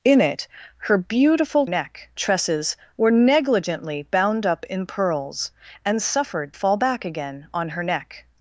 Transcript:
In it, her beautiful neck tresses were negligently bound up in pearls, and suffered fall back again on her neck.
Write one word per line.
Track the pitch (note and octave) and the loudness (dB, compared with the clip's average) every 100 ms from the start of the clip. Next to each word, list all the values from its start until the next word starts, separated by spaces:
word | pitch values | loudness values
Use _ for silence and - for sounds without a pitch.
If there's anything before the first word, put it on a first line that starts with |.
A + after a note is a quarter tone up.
In | B3+ C#4 | 6 6
it, | D#3 D#3 - - - _ | 4 -2 -12 -18 -20 _
her | - G3+ | 0 0
beautiful | F3+ A#3 C#4+ D#4+ D#4 D4 C4 | 2 2 4 4 2 0 0
neck | F3 C#3 - - - | -2 -4 -14 -20 -8
tresses | - F#3+ - D#3 D3+ - _ - | -2 -2 0 -2 -4 -8 _ 0
were | A3+ | 2
negligently | A#3 B3 D4+ C#4 A3 F3 E3+ E3 D3 D3 | 6 6 4 2 0 0 -6 -6 -8 -2
bound | F#3 G3+ A3 G3 | 0 2 0 -2
up | E3 - | -2 -6
in | F#3+ F#3 | -8 -6
pearls, | - F#3+ D3+ C#3 - - _ - - - | -2 0 0 -4 -8 -10 _ -20 -8 -4
and | A3 | -2
suffered | - C#4 C#4 E3+ D3 | -2 -4 -4 -6 -8
fall | - G3 | -2 0
back | G3+ C4 B3 | 2 0 -2
again | F#3 D#3 C#3+ C#3 D3+ | -6 -8 -8 -10 -8
on | F3 E3 | -6 -6
her | D#3+ | -6
neck. | F3 D#3+ - - _ _ | -4 -4 -6 -20 _ _